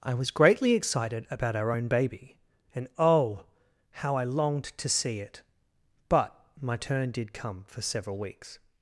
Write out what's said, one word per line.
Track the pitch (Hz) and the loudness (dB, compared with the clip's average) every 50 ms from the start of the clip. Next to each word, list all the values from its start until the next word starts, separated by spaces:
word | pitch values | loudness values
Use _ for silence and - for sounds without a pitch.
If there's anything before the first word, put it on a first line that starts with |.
| - | -4
I | 131 123 | -4 -2
was | 120 131 - | -2 -2 -4
greatly | - - 151 175 214 - 269 247 240 | 4 6 8 8 8 6 4 4 4
excited | 220 - - - 123 113 113 117 113 117 - | 2 2 0 -2 -2 -2 -2 -4 -8 -6 -8
about | 139 - 127 117 110 | -6 -2 -2 -2 0
our | 107 107 113 | 0 0 0
own | 120 117 120 | 0 -2 0
baby, | 117 120 120 135 120 - - - - _ _ _ _ _ _ _ _ _ | 2 2 2 2 0 -2 -8 -18 -20 _ _ _ _ _ _ _ _ _
and | 127 127 - _ | -10 -10 -8 _
oh! | - 160 165 165 156 135 113 104 98 - _ _ _ _ _ _ _ _ _ | 2 4 6 6 6 4 2 -4 -8 -12 _ _ _ _ _ _ _ _ _
how | _ - - 143 139 | _ -6 -4 -2 -2
I | 131 123 | -2 -2
longed | 123 131 151 151 147 147 147 127 - _ | -2 -2 0 0 0 0 -2 -4 -8 _
to | - - | -8 -4
see | 131 - - - 131 113 104 | -2 -2 -2 -2 -2 -4 -6
it, | 101 - - - _ _ _ _ _ _ _ _ _ _ _ _ _ | -8 -12 -16 -20 _ _ _ _ _ _ _ _ _ _ _ _ _
but | _ 175 147 113 - - _ _ _ _ - | _ 2 2 2 0 -8 _ _ _ _ -8
my | 139 123 120 | -6 -6 -4
turn | 113 - - 139 131 131 127 | -6 -4 -2 -2 -2 -2 -2
did | 113 123 117 104 - | -4 -6 -8 -8 -10
come | - - 113 95 92 98 | -10 -8 -8 -8 -10 -14
for | _ - 120 | _ -12 -8
several | - - - 113 92 104 98 | -8 -6 -6 -6 -6 -6 -6
weeks. | 98 104 95 - _ - - - - _ _ _ _ | -6 -8 -10 -10 _ -20 -20 -20 -20 _ _ _ _